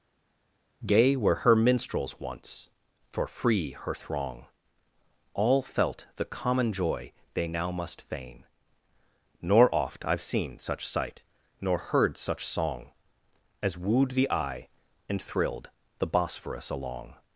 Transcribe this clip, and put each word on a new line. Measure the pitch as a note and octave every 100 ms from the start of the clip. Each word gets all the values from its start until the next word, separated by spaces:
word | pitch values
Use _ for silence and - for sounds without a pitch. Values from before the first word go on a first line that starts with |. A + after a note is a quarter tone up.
| _ _ _ _ _ _ _ _
Gay | G2+ G2+ B2+
were | C#3 G2+ E2+
her | B2
minstrels | A2+ A#2 B2+ - E2+ C2+ -
once, | C2+ B1+ - - - _ _ _ _
for | - D2+
free | - B2 G#2+ D2+
her | C2 -
throng, | D#2+ - D2 C2+ A#1+ - _ _ _ _ _ _ _ _
All | - A2 C3+
felt | - - D#2+ - - -
the |
common | E2 - B2 B2+ A#2
joy | F#2+ E2+ C2+ B1 _ _
they | - E2+
now | E2 F2
must | F2 E2+ -
feign; | - C#2+ B1+ A#1 - _ _ _ _ _ _ _ _ _
Nor | E2+ G#2 B2
oft | D#2 C2 - -
I've | F2
seen | - A#2 D2 A#1+
such | - D2 -
sight, | - B1+ - _ _ _ _
nor | F#2+ F2
heard | - C#3+ G2+ -
such | - E2
song, | - - D#2+ B1 A1+ _ _ _ _ _ _ _
As | G2 F2
wooed | F#2 B2 C3+
the | B2+ C3
eye, | E2+ C#2 C2 - _ _ _ -
and | G2
thrilled | - F#2+ D#2 A#1+ - _ _ _
the | D#2+
Bosphorus | F2+ F2 - D2 B1+ -
along. | C#2+ C2 B1 A#1 - _